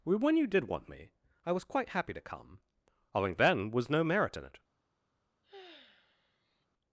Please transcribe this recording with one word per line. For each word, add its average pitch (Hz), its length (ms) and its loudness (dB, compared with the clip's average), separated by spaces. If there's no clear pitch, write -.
When 220 320 2
you 320 120 2
did 190 200 0
want - 220 -6
me, 73 220 -18
I 170 60 -2
was 180 120 0
quite - 260 -4
happy - 240 -4
to 82 80 -10
come; - 400 -14
owing 95 220 0
then 120 340 4
was 120 200 0
no 151 140 2
merit 175 340 0
in 73 80 -10
it. - 140 -20